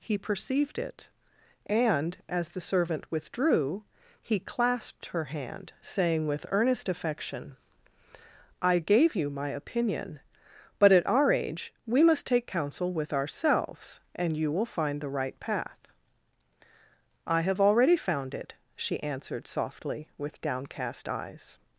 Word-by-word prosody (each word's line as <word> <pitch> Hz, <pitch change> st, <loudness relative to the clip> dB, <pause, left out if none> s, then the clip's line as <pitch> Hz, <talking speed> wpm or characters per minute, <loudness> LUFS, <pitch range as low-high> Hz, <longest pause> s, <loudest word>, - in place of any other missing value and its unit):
He 215 Hz, -3 st, -1 dB
perceived 265 Hz, +9 st, -1 dB
it -, -, -7 dB, 0.6 s
and, 200 Hz, -7 st, +2 dB
as 175 Hz, -2 st, -2 dB
the 180 Hz, +1 st, -7 dB
servant 175 Hz, -4 st, 0 dB
withdrew, 170 Hz, -, +1 dB, 0.4 s
he 215 Hz, -3 st, 0 dB
clasped 245 Hz, +4 st, -1 dB
her 165 Hz, -3 st, -3 dB
hand, 150 Hz, +6 st, -8 dB
saying 165 Hz, -5 st, 0 dB
with 145 Hz, 0 st, -3 dB
earnest 225 Hz, +2 st, +2 dB
affection: 155 Hz, -5 st, -5 dB, 1.0 s
"I 180 Hz, -1 st, +4 dB
gave 225 Hz, -, +5 dB
you 155 Hz, -8 st, 0 dB
my 140 Hz, 0 st, -4 dB
opinion, 185 Hz, -1 st, -3 dB, 0.6 s
but 200 Hz, -1 st, +10 dB
at 180 Hz, -2 st, +7 dB
our 290 Hz, -, +5 dB
age -, -, -3 dB
we 250 Hz, +6 st, +4 dB
must 325 Hz, -2 st, +6 dB
take 245 Hz, -1 st, +2 dB
counsel 180 Hz, +2 st, -2 dB
with 155 Hz, -2 st, -3 dB
ourselves, 145 Hz, -, -1 dB, 0.2 s
and 165 Hz, -3 st, -1 dB
you 155 Hz, -1 st, 0 dB
will 210 Hz, +6 st, +1 dB
find 150 Hz, -8 st, -2 dB
the 140 Hz, -1 st, -5 dB
right 135 Hz, -1 st, -3 dB
path." -, -, -5 dB, 1.4 s
"I 165 Hz, 0 st, +3 dB
have 190 Hz, +3 st, 0 dB
already 240 Hz, -, +6 dB
found 140 Hz, -, -3 dB
it," -, -, -8 dB, 0.2 s
she -, -, -3 dB
answered 145 Hz, -2 st, -5 dB
softly 155 Hz, -, -5 dB
with 145 Hz, +1 st, -7 dB
downcast 130 Hz, +2 st, -5 dB
eyes. -, -, -7 dB
175 Hz, 135 wpm, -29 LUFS, 150-220 Hz, 1.4 s, but